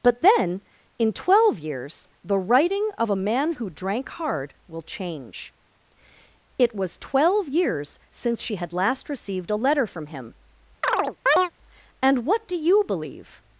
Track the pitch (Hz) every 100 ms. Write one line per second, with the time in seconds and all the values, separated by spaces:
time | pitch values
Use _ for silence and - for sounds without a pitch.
0 | 247 240 370 466 175 185 _ _ _ -
1 | 220 - - 403 453 190 151 131 135 -
2 | - _ 165 196 185 247 339 392 427 -
3 | 220 196 196 247 311 294 214 - 190 220
4 | 269 - 311 160 143 _ - 160 - -
5 | 185 156 120 - - _ _ _ _ _
6 | _ _ _ _ _ - 240 208 185 -
7 | - 269 320 415 320 285 330 156 147 -
8 | _ - 240 233 - 170 175 175 196 262
9 | - 277 - 190 175 208 254 302 226 170
10 | 147 143 117 - _ _ _ _ - 453
11 | 339 - 539 587 359 _ _ - - _
12 | 262 262 233 453 - 349 311 403 359 180
13 | 151 110 87 - _